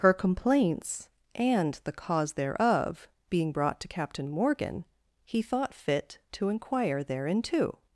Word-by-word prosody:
Her 190 -1 +10
complaints, 195 - +2 0.3
and 235 - +2
the 145 - -4
cause 155 -1 -1
thereof, 170 +8 +1 0.2
being 165 -4 +1
brought 145 0 0
to - - -7
Captain 145 -5 -5
Morgan, 255 - 0 0.4
he 230 -1 -1
thought 250 +4 -2
fit 145 -1 -2
to 200 - -1
inquire 220 - 0
thereinto. 160 - 0
185 Hz, 130 wpm, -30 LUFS, 150-235 Hz, 0.4 s, Her